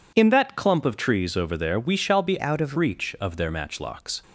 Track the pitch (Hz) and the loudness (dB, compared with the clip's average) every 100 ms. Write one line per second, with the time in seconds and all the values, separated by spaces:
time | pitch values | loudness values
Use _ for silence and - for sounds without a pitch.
0 | _ - 220 262 - - 202 170 139 107 | _ 4 6 6 2 0 2 2 0 -2
1 | - 104 90 92 82 82 82 98 127 196 | 0 0 0 -2 -2 -2 -2 -2 -2 -2
2 | - 196 185 185 143 151 147 143 156 87 | 2 2 2 -2 -2 -2 -2 0 -2 -2
3 | - - 98 82 82 80 73 - 60 - | -8 -4 -6 -2 -4 -2 -8 -8 -10 -10
4 | - - - | -10 -10 -10